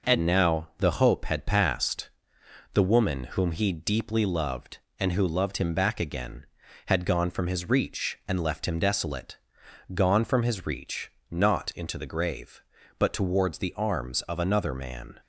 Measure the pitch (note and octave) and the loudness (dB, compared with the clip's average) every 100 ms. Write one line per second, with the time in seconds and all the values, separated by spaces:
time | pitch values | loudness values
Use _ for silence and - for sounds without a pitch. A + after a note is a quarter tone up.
0 | - B2 E2+ F#2 F2 D#2+ E2 - F#2 - | 2 2 4 4 4 2 -4 0 0 4
1 | B2+ F2+ - D2+ - G#2 F2 A#1+ - - | 2 4 0 -2 0 2 2 0 -6 -6
2 | - _ _ _ - - _ - F#2 A#2 | -12 _ _ _ -20 -20 _ 0 4 4
3 | G2+ C2+ B1+ - F2+ E2 G#2+ E2 - G#2+ | 4 -2 -4 0 0 2 0 0 -2 -2
4 | - A2+ G2+ E2+ D2 B1+ - - _ _ | 0 0 2 0 -2 -4 -10 -20 _ _
5 | G2 F#2 F#2 E2 G2 - F2 E2 G2 - | -2 2 0 0 -2 0 -2 2 0 -2
6 | D#2 C#2 A#1+ A1+ - _ - - - F#2 | -6 -4 -8 -12 -16 _ -20 -20 -2 0
7 | F2+ F2 F2 - F2+ F2+ F2 C3+ C#3 - | 2 2 2 0 -2 -2 0 0 0 -6
8 | - - - F#2 D#2+ D2 - E2 G2 G2+ | -8 -8 -4 -2 0 -2 -4 0 0 0
9 | D#2+ C2 - - _ _ - - - F#2 | -4 -6 -10 -20 _ _ -20 -20 -8 2
10 | F#2 G#2 A2+ B2 A#2+ G2+ D#2+ B1+ - - | 4 4 4 2 2 -2 -4 -6 -8 -12
11 | - _ _ E2+ G#2 F2+ - - E2+ E2 | -12 _ _ 2 2 2 -2 -8 -8 -6
12 | D2 D#2+ F2 B1 - - _ _ - _ | -6 -2 -2 -4 -12 -20 _ _ -20 _
13 | G2+ - F#2 F#2 F#2 - F2+ - G#2+ E2 | -2 0 0 2 0 0 -6 -2 -2 -2
14 | B1 - - E2 F2+ G#2 E2+ C2 C2 A#1+ | -2 -8 -6 -2 2 2 0 -4 -6 -10
15 | A1 - | -12 -16